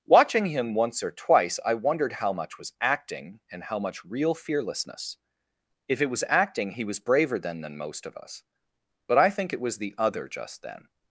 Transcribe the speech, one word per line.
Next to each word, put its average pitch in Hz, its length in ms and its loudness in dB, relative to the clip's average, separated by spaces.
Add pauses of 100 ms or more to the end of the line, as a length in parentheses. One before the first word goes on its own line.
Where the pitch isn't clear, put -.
Watching 220 420 8
him 127 260 -2
once 113 300 0
or 87 80 -2
twice 98 520 4
I 117 120 2
wondered 135 380 -2
how 104 200 -2
much 82 240 -6
was - 240 -14
acting 104 580 -4 (120)
and 90 140 -12
how 107 140 -4
much 95 240 -6
real 135 300 -2
fearlessness; - 840 -6 (720)
if 127 140 2
it 143 60 2
was 123 200 -2
acting 147 440 0
he 110 120 -8
was 101 160 -4
braver 131 380 2
then 82 240 -6
than 76 160 -10
most 76 300 -10
of - 100 -12
us - 240 -18 (640)
but 120 140 6
I 180 100 6
think 196 240 -4
it - 80 -6
was 117 160 -2
the 101 220 -6
other 92 280 0
just - 360 -12
then. 50 240 -14 (240)